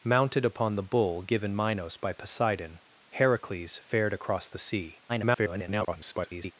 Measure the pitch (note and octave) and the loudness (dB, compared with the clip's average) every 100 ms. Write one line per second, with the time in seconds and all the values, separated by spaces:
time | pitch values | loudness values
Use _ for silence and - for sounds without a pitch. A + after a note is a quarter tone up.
0 | A#2 B2+ C3+ C#3 A#2+ - A2+ G2+ F#2+ B2 | 4 4 4 2 0 0 0 0 0 2
1 | G2 F2 - A2+ G#2 G2+ G#2+ G#2 E2+ - | 2 0 -2 -2 0 0 0 -2 -4 -6
2 | G2 F2 - - A2+ G2 E2 E2 - - | -6 -4 -2 2 2 0 -6 -14 -20 -20
3 | - - C3+ A#2+ - F2+ E2+ - - A2+ | -16 2 4 4 -2 -8 -6 -8 -2 0
4 | G#2+ G2 - F#2+ - - - G#2 E2 - | 0 -2 -2 -2 -2 -2 0 0 -4 -14
5 | - A#2 A2 B2 G#2 F#2+ F#2 G#2 F#2+ E2 | -6 0 2 2 2 -2 -4 -2 -2 -2
6 | - - F2 F2 F2 | -4 -4 -6 -6 -10